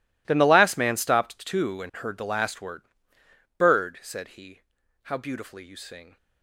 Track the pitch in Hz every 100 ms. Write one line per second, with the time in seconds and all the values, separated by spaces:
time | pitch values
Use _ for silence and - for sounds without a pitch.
0 | _ _ - 151 143 165 202 - 120 113
1 | - 120 - - - 190 131 95 90 -
2 | 117 98 104 107 110 - 95 85 _ _
3 | _ _ _ _ _ _ 175 120 90 85
4 | - 101 90 - 95 95 _ _ _ _
5 | - 135 135 123 107 98 90 92 - 87
6 | 85 101 _ _